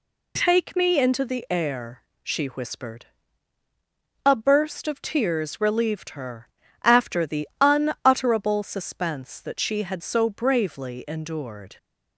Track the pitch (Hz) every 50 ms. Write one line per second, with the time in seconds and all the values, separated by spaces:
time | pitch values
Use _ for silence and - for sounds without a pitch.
0 | _ _ _ _ _ _ _ - - 359 349 370 - - - 370 359 359 359 302
1 | 254 254 254 - 269 233 254 254 - _ 180 175 165 147 135 127 120 117 123 _
2 | _ _ _ _ _ - - - 147 131 - - 123 - - _ 131 117 113 117
3 | - _ _ _ _ _ _ _ _ _ _ _ _ _ _ _ _ _ _ _
4 | _ _ _ _ _ 277 277 220 - 277 277 294 302 302 - - - 302 285 _
5 | - - - 302 233 175 165 160 156 151 - - 214 214 214 226 233 220 214 190
6 | - - - 147 131 127 120 113 117 _ _ _ _ _ _ _ - 233 240 247
7 | - - - 175 165 151 - 151 151 - _ _ 277 285 294 294 302 302 302 _
8 | _ 262 262 - - 247 226 214 - 214 208 208 202 - - 190 - - - _
9 | 180 170 156 135 127 - - - _ 156 - - - - 220 208 196 170 190 170
10 | - - - 233 226 226 202 - 226 262 269 247 214 165 - - 135 127 123 127
11 | - - 156 160 156 160 160 156 139 117 107 104 98 92 - - _ _ _ _
12 | _ _ _